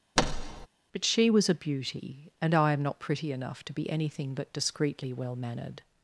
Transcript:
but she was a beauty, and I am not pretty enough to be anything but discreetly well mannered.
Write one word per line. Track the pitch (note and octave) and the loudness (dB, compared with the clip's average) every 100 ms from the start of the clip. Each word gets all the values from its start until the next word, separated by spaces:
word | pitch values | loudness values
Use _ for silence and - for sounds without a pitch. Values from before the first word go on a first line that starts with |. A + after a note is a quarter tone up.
| _ - - - - - - _ _ | _ 2 4 -2 -6 -12 -18 _ _
but | F#3+ | -4
she | - - A3+ | 0 4 8
was | G#3+ F#3+ | 6 6
a | |
beauty, | E3 D3+ C#3 B2+ - - C3+ D3+ _ | 2 0 -4 -4 -8 -10 -14 -18 _
and | D#3+ | 2
I | E3 D3+ | 6 6
am | C#3+ | 4
not | C#3+ - | 0 -4
pretty | - C#3+ D#3 | -4 -4 -4
enough | C3 B2 - - | -6 -8 -10 -10
to | |
be | D3 - | -6 -4
anything | D#3+ D#3 - C3+ | -2 -4 -4 -6
but | C3+ - | -6 -8
discreetly | D3 - - D3 - C3+ | -6 -6 -2 -2 -2 -8
well | B2+ B2+ B2 | -6 -6 -6
mannered. | A#2+ A#2+ - B2+ _ _ | -8 -8 -10 -14 _ _